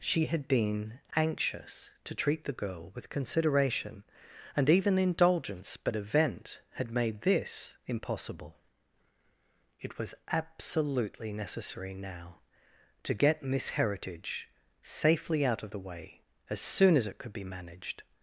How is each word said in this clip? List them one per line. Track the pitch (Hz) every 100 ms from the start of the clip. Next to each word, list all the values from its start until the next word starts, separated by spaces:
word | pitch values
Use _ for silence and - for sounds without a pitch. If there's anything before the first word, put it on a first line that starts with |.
She | - 160
had | 127 156 -
been | 127 107 104 107 120 _
anxious | - 160 - - 85 - - - _
to | -
treat | 110 - 160
the | -
girl | 127 101 87 85
with | 107 -
consideration, | 151 131 - 156 139 139 - - 92 - - - - -
and | - 139
even | 185 190 190
indulgence | 185 170 180 180 - 92 - -
but | -
event | 107 104 151 156 87 - - _
had | - 120
made | 117 117 104
this | 185 180 - - - -
impossible. | - 117 - 110 - 82 76 - _ _ _ _ _ _ _ _ _ _ _ _
It | 117 -
was | 110 - -
absolutely | 160 - - - 160 147 135 107 - 110
necessary | 104 104 - - - 95
now | 95 95 90 85 85 _ _ _ _ _ _
to | -
get | 110 143 160
Miss | 135 131 -
Heritage | - 117 98 - 85 - - - _ _ _
safely | - - 156 165 - 156
out | 135 110
of | 104
the | 101
way | 95 85 - - _ _ _
as | 113
soon | - - 190
as | 151
it | 107 -
could | 117
be | 101
managed. | 95 92 85 87 - - - _